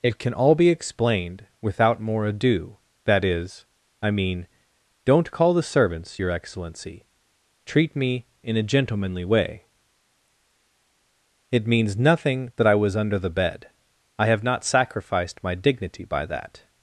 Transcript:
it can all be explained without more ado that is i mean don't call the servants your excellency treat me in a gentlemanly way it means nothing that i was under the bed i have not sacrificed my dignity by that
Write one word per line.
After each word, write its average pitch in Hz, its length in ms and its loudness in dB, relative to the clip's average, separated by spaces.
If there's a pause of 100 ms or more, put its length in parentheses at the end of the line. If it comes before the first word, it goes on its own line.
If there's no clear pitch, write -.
it 120 140 0
can 123 160 -4
all 143 220 4
be 175 140 4
explained 104 760 -2 (160)
without 113 400 0
more 110 240 -2
ado 104 520 0 (280)
that 98 180 2
is 90 420 -2 (360)
i 107 80 -2
mean 92 380 -4 (580)
don't 156 240 4
call 170 240 2
the 175 100 2
servants 85 560 -2
your 92 140 -2
excellency 85 760 -10 (600)
treat 160 300 0
me 127 320 -4 (160)
in 113 120 -4
a 110 80 2
gentlemanly 101 600 -2
way 95 400 0 (1900)
it 113 160 0
means 113 300 2
nothing 131 600 0
that 113 100 4
i 104 80 6
was 104 200 2
under 107 220 -2
the 90 140 -4
bed 87 380 -4 (500)
i 110 80 2
have 110 160 2
not 123 200 -2
sacrificed 98 800 -2
my 90 120 -4
dignity 104 500 -2
by 73 220 -4
that - 380 -12 (180)